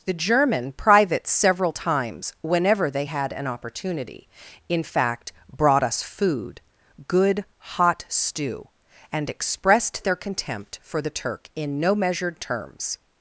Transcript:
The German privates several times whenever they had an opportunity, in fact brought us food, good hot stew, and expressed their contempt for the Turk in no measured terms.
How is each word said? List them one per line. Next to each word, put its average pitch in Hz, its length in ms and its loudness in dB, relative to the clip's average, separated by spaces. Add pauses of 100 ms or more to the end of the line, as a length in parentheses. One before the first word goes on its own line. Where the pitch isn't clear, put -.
The 190 80 -4
German 175 600 2
privates 208 560 4
several 185 420 2
times 123 720 -4
whenever 180 480 2
they 139 160 -2
had 143 300 -4
an 139 140 -6
opportunity, 127 800 -8 (400)
in 170 120 0
fact 123 520 -2 (180)
brought 139 320 4
us 113 180 -4
food, - 600 -4 (440)
good 196 380 2 (140)
hot - 500 0
stew, - 640 -6 (420)
and 151 180 -4
expressed - 720 0
their 185 120 0
contempt - 680 -8
for - 180 -4
the 147 80 -4
Turk - 460 -6
in 143 240 -4
no 180 160 2
measured 180 440 -2
terms. - 600 -8 (220)